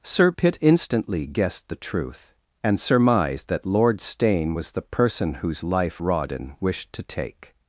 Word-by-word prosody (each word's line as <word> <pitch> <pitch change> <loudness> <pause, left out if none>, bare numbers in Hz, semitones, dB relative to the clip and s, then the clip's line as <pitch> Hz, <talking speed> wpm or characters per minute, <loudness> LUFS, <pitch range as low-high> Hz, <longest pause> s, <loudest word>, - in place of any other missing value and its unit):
Sir 180 -1 +5
Pitt 175 0 +1
instantly 115 - +3
guessed 70 - -2
the - - -7
truth 65 - -7 0.3
and 100 -2 +2
surmised 120 - +3
that - - -3
Lord 105 +2 +3
Steyne 90 -7 0
was 85 -1 -6
the - - -5
person 105 - 0
whose 80 -3 -5
life 90 0 -1
Rawdon 70 -6 -3
wished 95 -3 -3
to - - -9
take. - - -9
95 Hz, 155 wpm, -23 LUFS, 80-120 Hz, 0.3 s, Sir